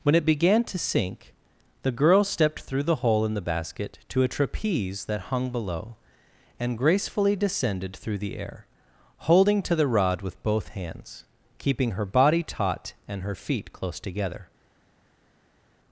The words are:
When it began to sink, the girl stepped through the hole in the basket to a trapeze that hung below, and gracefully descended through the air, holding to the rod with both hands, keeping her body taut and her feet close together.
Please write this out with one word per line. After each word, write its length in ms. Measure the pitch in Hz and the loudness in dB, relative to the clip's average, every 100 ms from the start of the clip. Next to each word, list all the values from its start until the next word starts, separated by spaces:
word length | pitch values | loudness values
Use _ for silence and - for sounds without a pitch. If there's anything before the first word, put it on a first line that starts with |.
When 120 | 147 | 4
it 100 | 160 | 4
began 380 | 156 151 170 220 | 4 2 4 4
to 160 | 233 180 | 2 -4
sink, 560 | - 143 92 104 - _ _ _ _ _ | -2 0 0 -6 -16 _ _ _ _ _
the 80 | 135 | -4
girl 320 | 120 151 190 | 2 6 6
stepped 380 | 202 - 156 - | 4 2 2 2
through 220 | - 131 | -4 -2
the 140 | 143 147 | 0 0
hole 260 | 123 110 | 2 2
in 120 | 107 | 2
the 140 | 107 85 | -2 -2
basket 500 | 82 82 - 101 - - | -2 -4 -8 -8 -10 -4
to 140 | 131 | 0
a 40 | 127 | 0
trapeze 800 | - 139 - 214 156 95 98 | 0 -2 0 -2 0 -2 -6
that 240 | - 107 92 | -6 -6 -4
hung 220 | 127 127 | -4 -2
below, 460 | 120 98 85 110 113 _ _ _ _ _ _ | -4 -4 -4 -6 -16 _ _ _ _ _ _
and 180 | 120 117 | -4 2
gracefully 580 | 139 196 - - 196 | 2 2 0 0 0
descended 600 | 202 196 - 113 95 95 | 2 -2 0 -2 -2 -4
through 220 | - - 101 | -6 -6 -4
the 200 | 101 98 | -4 -6
air, 280 | 92 101 - _ _ _ _ _ | -10 -12 -20 _ _ _ _ _
holding 420 | - 175 190 208 | 4 6 6 2
to 140 | - | 0
the 120 | 160 143 | 0 2
rod 360 | 113 95 92 | 4 2 0
with 180 | 98 - | -4 -4
both 280 | 110 107 - | -2 -2 -2
hands, 540 | 98 87 - - - _ _ _ _ | -8 -8 -8 -14 -20 _ _ _ _
keeping 320 | 139 127 120 | -4 0 -2
her 140 | 95 | -2
body 360 | 98 127 139 170 | 0 4 4 2
taut 520 | 165 - 98 90 - - - | -4 -2 -2 -2 -8 -18 -10
and 140 | 101 | -6
her 140 | 95 | -6
feet 380 | 98 - 123 - | -6 -4 -4 -4
close 260 | - 92 - | -6 -6 -4
together. 480 | 101 92 95 - 92 _ _ _ _ _ _ _ _ _ _ _ _ _ _ | -6 -4 -4 -6 -14 _ _ _ _ _ _ _ _ _ _ _ _ _ _